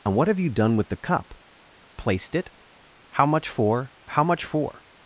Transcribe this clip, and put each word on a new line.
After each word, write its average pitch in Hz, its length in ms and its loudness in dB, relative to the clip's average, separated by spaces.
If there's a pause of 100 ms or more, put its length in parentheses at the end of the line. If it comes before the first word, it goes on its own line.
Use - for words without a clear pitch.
"And 98 100 0
what 139 120 4
have 208 120 0
you 175 100 0
done 110 280 2
with 104 120 0
the 92 80 -4
cup?" - 380 -4 (600)
"Placed - 380 -2
it!" 170 160 -4 (600)
"How 143 160 2
much 151 200 0
for? 120 460 0 (140)
How 151 160 2
much 170 200 2
for?" - 400 -4 (220)